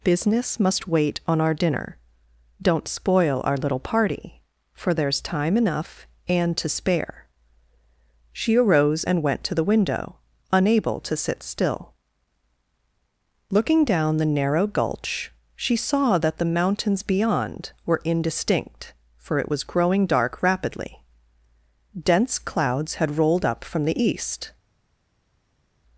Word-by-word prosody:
Business 210 +8 +1
must 190 -1 +1
wait 155 -4 +1
on 165 -1 +2
our 160 0 +2
dinner. 160 0 -2 0.6
Don't - - +1
spoil 170 -8 +1
our 140 - 0
little 135 -1 -2
party, 225 +8 -2 0.3
for 175 -2 -1
there's 140 -3 0
time 165 +5 -1
enough 165 -10 -2 0.2
and 175 -1 +1
to 165 - -1
spare." 170 +2 -2 1.1
She 225 - 0
arose 160 -10 +4
and 180 -2 +1
went 140 -2 -1
to 185 - -3
the 160 - +2
window, 200 -2 +1 0.4
unable 210 +4 +3
to - - -4
sit - - -3
still. - - -3 1.6
Looking 305 +11 +4
down 155 - +1
the 155 - +1
narrow 150 +5 +1
gulch 210 - -3 0.2
she 240 - 0
saw 260 -4 +2
that 160 -1 -1
the 170 - -1
mountains 195 +4 0
beyond 205 +3 -1
were 165 -1 +1
indistinct 165 -1 -2 0.3
for 60 - -3
it - - -2
was 145 -2 -1
growing 180 +3 +2
dark 125 -8 0
rapidly. 185 +1 -2 1.0
Dense 185 +10 +3
clouds 150 -1 -2
had 155 -2 -2
rolled 160 +3 +3
up 115 - -1
from 160 -3 -3
the 160 +10 0
east. - - -2
170 Hz, 130 wpm, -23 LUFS, 155-200 Hz, 1.6 s, arose